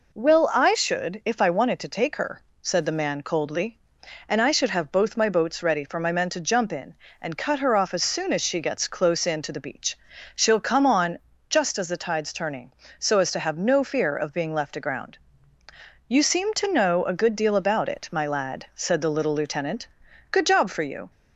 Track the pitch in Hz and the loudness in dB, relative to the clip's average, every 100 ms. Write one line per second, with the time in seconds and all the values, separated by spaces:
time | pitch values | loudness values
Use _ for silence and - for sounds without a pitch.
0 | _ - 254 320 320 240 311 440 - - | _ 0 4 6 4 4 4 4 0 -2
1 | 160 202 - 233 190 175 240 180 147 - | -4 -4 -6 2 2 4 0 0 -6 -2
2 | 285 - - - _ _ - 180 156 156 | -2 -2 -6 -8 _ _ -2 0 0 -2
3 | 147 143 - 160 147 151 220 _ _ _ | -2 -4 -2 -2 0 -2 -4 _ _ _
4 | - - - 220 247 311 240 185 147 190 | -20 -20 -2 2 2 2 0 0 0 0
5 | 220 226 220 175 165 - 170 151 143 170 | 0 2 2 2 0 0 0 0 -2 -4
6 | 170 175 180 180 156 240 220 151 - - | -2 0 -2 -4 0 0 0 -6 -10 -20
7 | - - 170 156 - 285 269 214 185 175 | -20 -12 -10 -6 -2 0 2 2 2 -2
8 | - - 381 190 - 175 - - - - | -2 -4 -2 -2 -2 -2 -4 -4 -6 2
9 | 175 170 180 156 151 151 - - - - | 2 2 -2 -4 -6 -10 -12 -8 -8 -8
10 | _ - - - - 220 - 247 277 202 | _ -20 -16 0 2 4 4 4 4 4
11 | 175 170 _ _ _ - - - 170 175 | 2 -4 _ _ _ 0 0 -4 -4 -4
12 | - 160 151 - 160 135 110 _ - - | -2 -4 -4 -6 -6 -8 -14 _ -20 -6
13 | - 208 175 175 160 151 208 277 262 269 | 2 2 2 0 -4 -2 2 2 2 0
14 | 165 143 151 175 160 156 139 151 147 127 | 0 0 -4 -4 -2 -2 -4 -6 -6 -6
15 | - - _ _ _ _ - - - - | -10 -20 _ _ _ _ -20 -20 -20 -20
16 | _ 262 302 349 403 427 403 320 190 175 | _ 2 2 0 0 -2 0 2 4 2
17 | - 185 226 214 214 208 190 214 147 - | 0 0 0 2 2 2 2 0 -2 -6
18 | - 165 147 143 135 - - - - 165 | -6 -4 -2 -2 -4 -8 -14 -10 -2 0
19 | 160 151 156 151 151 151 143 226 - _ | 0 0 0 0 -2 -4 -4 -6 -10 _
20 | - - _ 381 339 381 226 - 147 - | -20 -20 _ 0 4 2 2 -2 -6 -8
21 | - _ _ | -14 _ _